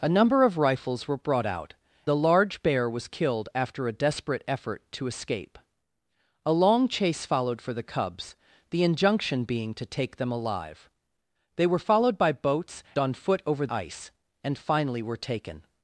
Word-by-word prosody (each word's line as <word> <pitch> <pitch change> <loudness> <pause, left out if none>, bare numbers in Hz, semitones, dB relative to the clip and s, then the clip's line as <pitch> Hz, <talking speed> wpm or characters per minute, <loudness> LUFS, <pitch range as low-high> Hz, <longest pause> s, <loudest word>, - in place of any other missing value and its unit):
A 150 - +2
number 230 +9 +6
of 230 -10 +4
rifles 130 -4 +1
were 145 -1 -1
brought 125 -3 0
out, 95 -5 -5 0.3
the 145 - +4
large 175 +7 +4
bear 130 -7 +3
was 115 -2 -7
killed 110 0 -2
after 130 0 -2
a 110 - -8
desperate 145 -2 -1
effort 120 -6 -4
to 135 - -5
escape. 120 - -6 0.9
A 155 - +3
long 210 +9 +6
chase 185 - 0
followed 125 -2 -1
for 125 - -6
the 120 0 -6
cubs, - - -6 0.3
the 175 +1 +2
injunction 175 - +3
being 115 -2 -4
to - - -9
take 135 -4 -4
them 125 -2 -3
alive. 110 -10 -6 0.7
They 170 - +5
were 180 0 +2
followed 220 +2 +4
by 160 - +5
boats 150 +3 -2
on 135 -2 +2
foot 190 +8 0
over 145 -1 0
ice 110 -9 -7 0.3
and 140 0 -2
finally 140 -7 -1
were 115 +1 -6
taken. 105 - -7
140 Hz, 170 wpm, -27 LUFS, 120-170 Hz, 0.9 s, number